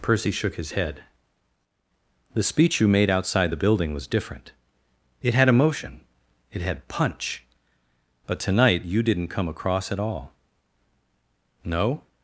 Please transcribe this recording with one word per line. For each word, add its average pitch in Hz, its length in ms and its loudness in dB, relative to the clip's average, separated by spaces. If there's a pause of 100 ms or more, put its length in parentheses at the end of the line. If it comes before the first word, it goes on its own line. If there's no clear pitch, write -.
Percy 107 300 0
shook 95 240 -4
his 80 160 -8
head. 78 320 -6 (1300)
"The 107 100 0
speech - 360 2
you 110 80 4
made 101 220 6
outside 92 420 0
the 78 80 -4
building 87 360 2
was 71 140 -8
different. - 460 -6 (680)
It 120 120 0
had 127 160 6
emotion; 139 520 2 (500)
it 98 100 -6
had 85 280 -6
punch! - 560 -4 (800)
But 95 120 -4
tonight 98 460 2
you 92 200 -2
didn't 87 260 0
come 92 200 -4
across 92 440 -4
at 98 80 -4
all." 95 340 -8 (1300)
"No?" 92 400 -2 (200)